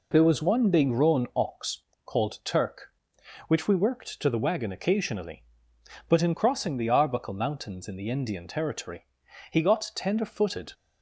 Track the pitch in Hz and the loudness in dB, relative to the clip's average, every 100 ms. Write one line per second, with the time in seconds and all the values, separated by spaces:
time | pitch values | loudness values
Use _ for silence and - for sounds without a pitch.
0 | _ 156 160 151 151 240 220 170 139 120 | _ 4 4 4 0 2 6 6 6 4
1 | 156 147 123 - 113 - - - _ _ | 4 4 0 -2 -2 -4 -10 -10 _ _
2 | - 120 107 - - 160 117 - - _ | -6 -2 -2 -4 -4 -2 -2 -6 -20 _
3 | _ _ - - - 160 - 190 214 254 | _ _ -20 -20 -2 0 2 2 2 -2
4 | - - 143 117 135 175 107 92 - 202 | -14 -4 -2 0 -2 -2 -4 -4 0 0
5 | - 101 85 76 _ _ _ _ - - | 0 -6 -8 -14 _ _ _ _ -20 -20
6 | - 165 170 160 233 254 180 131 113 127 | 0 2 2 2 0 0 -4 -2 2 2
7 | 151 123 - 98 127 147 - 92 95 95 | 2 -2 -6 -4 -4 -6 -10 -10 -10 -8
8 | 104 135 120 95 85 151 156 - - 87 | -6 -4 -4 -6 -6 -6 -6 -6 -10 -14
9 | _ _ _ - - 165 160 160 - - | _ _ _ -20 -4 0 2 0 -2 -6
10 | 190 220 226 - 208 92 82 - _ _ | -4 -4 -4 -2 -2 -2 -12 -20 _ _